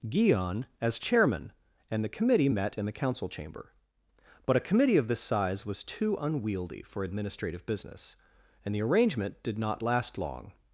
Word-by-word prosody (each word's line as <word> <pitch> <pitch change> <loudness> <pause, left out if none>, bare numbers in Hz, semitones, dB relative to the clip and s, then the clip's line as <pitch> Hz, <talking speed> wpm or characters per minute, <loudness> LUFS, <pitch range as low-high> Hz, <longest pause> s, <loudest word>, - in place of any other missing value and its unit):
Guion 110 - +3
as 115 0 0
chairman; 175 - +3 0.4
and 110 0 -1
the 110 - -3
committee 225 - +4
met 105 -5 0
in 105 - -2
the 105 - -3
Council 125 -8 -2
Chamber, - - -12 0.7
but 130 - +4
a - - +6
committee 230 - +5
of 120 - +4
this 120 -2 0
size 100 -3 -1
was 105 0 -5
too 215 -2 -1
unwieldy 110 - -3
for 100 - -7
administrative 100 -2 -5
business, 110 -4 -6 0.5
and 100 - -3
the 105 - -1
arrangement 160 - +2
did 110 -2 -4
not 110 0 -2
last 120 +1 0
long. 70 -5 -7
110 Hz, 170 wpm, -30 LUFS, 100-140 Hz, 0.7 s, a